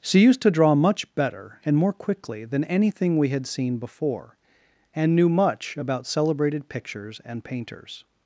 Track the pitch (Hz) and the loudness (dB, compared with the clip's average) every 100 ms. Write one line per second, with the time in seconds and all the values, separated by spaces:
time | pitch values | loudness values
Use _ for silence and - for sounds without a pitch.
0 | - 190 226 254 214 160 156 147 175 208 | 4 6 6 6 2 4 4 6 4 0
1 | - - 135 98 98 - - 147 190 190 | -6 -4 -4 -4 -16 -8 0 2 2 -2
2 | - 196 - 107 113 139 156 180 214 - | -6 -6 -6 -12 -4 -4 -2 0 0 0
3 | 180 160 143 135 131 - 127 120 120 _ | 0 2 0 -2 -6 -6 -4 -4 -8 _
4 | 151 107 117 _ _ _ _ _ _ 156 | -4 -4 -10 _ _ _ _ _ _ -2
5 | 160 170 175 170 196 113 - 147 131 127 | 2 4 2 2 0 -2 -10 -8 -6 -6
6 | 123 156 151 147 147 147 - 120 - 104 | -4 -2 -2 0 -2 -4 -8 -12 -10 -14
7 | 104 107 120 117 - 127 113 - - - | -14 -16 -12 -14 -10 -10 -10 -16 -18 -20
8 | _ _ | _ _